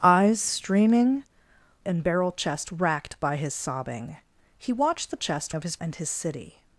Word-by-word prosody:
Eyes 195 +5 +7
streaming, 235 +8 +4 0.6
and 170 -4 -1
barrel 180 0 +1
chest 155 -4 -3
racked 165 -4 -1
by 145 +1 0
his 145 -2 -4
sobbing, 120 -2 -6 0.4
he 255 - -3
watched 295 +8 0
the 335 - -6
chest 150 - -3
of 160 -1 -5
his 170 -2 -4
and 165 -2 -6
his 160 -4 -5
city. 165 -3 -6
180 Hz, 160 wpm, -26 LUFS, 155-215 Hz, 0.6 s, Eyes